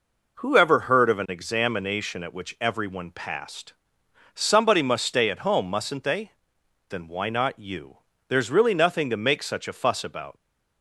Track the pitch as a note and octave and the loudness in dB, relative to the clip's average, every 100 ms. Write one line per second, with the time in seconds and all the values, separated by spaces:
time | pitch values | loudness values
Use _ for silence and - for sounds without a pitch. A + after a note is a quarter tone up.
0 | _ _ _ - B3+ C4 E3 C3+ G#2 B2+ | _ _ _ -10 4 6 6 4 6 6
1 | A#2 G2+ F#2+ F2 - A2+ A#2 A2 F#2+ G#2 | 6 2 -2 -8 -4 0 0 0 -2 -4
2 | - F#2 E2+ F2+ F2 - A#2 A2 G2+ F#2 | -6 -8 -10 -10 -12 -4 -2 -2 -6 -8
3 | F2 - - D2+ D2 - - _ _ _ | -12 -12 -10 -10 -10 -16 -18 _ _ _
4 | _ _ _ - - G#3+ A3+ F#3 C3 B2 | _ _ _ -6 2 4 4 2 2 0
5 | - C3 A2 F2+ F#3+ F#3+ F2+ G2+ - C#3 | 0 0 0 0 0 0 0 -4 -4 -6
6 | C#3+ F3 A3 _ _ _ _ _ _ F#2+ | -4 -4 -6 _ _ _ _ _ _ -12
7 | E2 F2 G#2 A#2 C3 - G2+ F2+ C2+ - | -8 -6 -4 -2 -2 -4 -10 -10 -12 -20
8 | _ _ _ C3 A2 D#3+ A#3+ F3+ E3+ F3 | _ _ _ -2 2 2 2 4 2 2
9 | C#3 G#2+ A#2 D3 - G#2 - - B2+ A2 | -4 -2 0 -2 -4 -8 -8 -2 -2 -2
10 | E2+ E2 C#2+ - _ _ _ _ | -8 -12 -14 -18 _ _ _ _